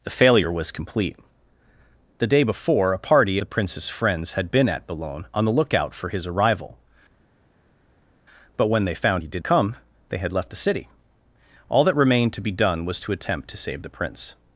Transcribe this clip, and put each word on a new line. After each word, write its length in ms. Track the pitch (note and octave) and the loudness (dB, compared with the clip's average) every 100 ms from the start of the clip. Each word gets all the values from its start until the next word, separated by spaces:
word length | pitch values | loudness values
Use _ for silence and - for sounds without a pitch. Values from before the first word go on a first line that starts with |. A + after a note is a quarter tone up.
The 60 | - | -12
failure 420 | - B2+ A#2+ D#2+ | 4 6 6 4
was 200 | E2+ D#2+ | -2 -4
complete. 440 | - - A2+ F#2 - _ _ _ _ _ _ _ _ _ _ | -6 -4 -2 -2 -4 _ _ _ _ _ _ _ _ _ _
The 80 | |
day 160 | A2+ C#3+ | 2 2
before, 500 | A#2+ - - C3 F#2+ | 2 -2 0 2 2
a 160 | F#2+ - | 0 4
party 320 | D3+ G#2 F#2+ | 4 4 0
the 80 | F2+ | -2
prince's 420 | - F#2+ - - | -2 -2 -4 -6
friends 440 | - A2 E2+ E2 | -2 -2 0 -4
had 180 | - F2+ | -4 0
been 180 | C3 B2+ | 2 2
at 180 | D2 - | -2 -8
Boulogne 380 | D#2+ D#2 C#2+ - | -10 -8 -10 -6
on 140 | G#2+ A2 | -2 0
the 60 | |
lookout 420 | B2 D#3 F2+ D2 | 0 0 0 -2
for 160 | - F2+ | -6 -6
his 160 | G2 F2 | -6 -4
arrival; 500 | F2 A2 F#2+ C#2+ - _ _ _ _ _ _ _ _ _ _ _ _ _ _ _ - _ - | 0 2 0 -6 -18 _ _ _ _ _ _ _ _ _ _ _ _ _ _ _ -20 _ -2
but 100 | G#2+ | 0
when 160 | A2 | 2
they 100 | F#2+ | 0
found 300 | D#2+ A2+ F#2 | 0 0 0
he 60 | D#2 | -4
did 160 | F2+ | -10
come, 320 | - E3+ G#2 A#2 _ _ _ | 0 2 2 -4 _ _ _
they 80 | G2+ | -6
had 140 | F#2 | -4
left 180 | F#2 - | -4 -6
the 140 | - | -4
city. 240 | F#3+ F#3+ - _ _ _ _ _ _ _ _ | -2 -2 -8 _ _ _ _ _ _ _ _
All 160 | B2+ | 2
that 200 | D#3+ D3 | 4 4
remained 300 | C3 B2 A#2 | 4 4 2
to 120 | G#2+ G#2 | 0 -6
be 60 | |
done 320 | F#2 G#2 E2 | 0 0 2
was 160 | E2+ F#2+ | -4 -4
to 100 | - | -4
attempt 380 | G2 - E2 - | -4 -4 -6 -6
to 80 | - | -8
save 240 | - C#2+ | -6 -8
the 80 | D2 | -12
prince. 480 | - D2 - - - _ | -8 -8 -6 -10 -10 _